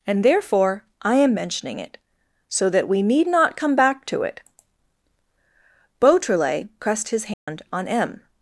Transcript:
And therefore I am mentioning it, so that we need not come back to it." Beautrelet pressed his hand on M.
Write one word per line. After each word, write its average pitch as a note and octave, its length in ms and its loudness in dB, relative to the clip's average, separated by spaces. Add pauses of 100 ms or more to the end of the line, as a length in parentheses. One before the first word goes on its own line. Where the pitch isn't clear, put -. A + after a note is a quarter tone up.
And G3+ 180 0
therefore G#3 580 2 (180)
I A3+ 140 2
am C4+ 180 4
mentioning F3 460 -8
it, - 200 -14 (500)
so F#3+ 220 0
that F3+ 180 2
we G3 140 0
need C4+ 260 2
not E4+ 280 0
come D4+ 180 -2
back C4 320 2
to - 160 -4
it." - 200 -8 (1600)
Beautrelet F#3 680 2 (100)
pressed G#3+ 300 -4
his A3 160 -4
hand - 380 -12 (100)
on F#3 160 -6
M. G#3+ 340 -4 (200)